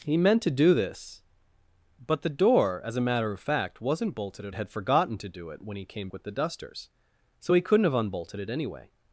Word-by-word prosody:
He 150 +1 +1
meant 200 +6 +5
to 170 - +1
do 150 +6 +6
this, - - -4 0.8
but 155 +2 -1
the 170 - 0
door, 150 - +4
as 115 +1 -7
a 125 - 0
matter 120 -3 0
of 100 - -9
fact, 150 +4 -3
wasn't 160 - -2
bolted 100 -1 -8
at 100 -2 -10
had - - -6
forgotten 110 - +1
to 100 - -10
do 85 -3 -13
it - - -14
when 105 0 -10
he 95 - -11
came 100 -2 -10
with 95 - -13
the 105 - -9
dusters, - - -6 0.5
so 175 - 0
he 180 - +7
couldn't 210 +4 +4
have 165 -7 +3
unbolted 100 -4 -3
it 100 - -7
anyway. - - -6
120 Hz, 225 wpm, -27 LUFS, 100-165 Hz, 0.8 s, he